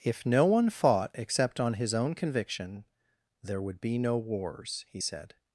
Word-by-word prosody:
"If 120 -1 -3
no 130 +4 +6
one 225 +4 +5
fought 95 - +3
except 125 +2 0
on 120 -2 +1
his 115 0 -1
own 125 +8 0
conviction, 105 - -4 0.6
there 100 -1 -5
would 95 -1 -8
be 115 +2 -2
no 120 -1 +1
wars," 110 -4 -6
he - - -13
said. - - -5
120 Hz, 175 wpm, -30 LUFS, 100-125 Hz, 0.6 s, no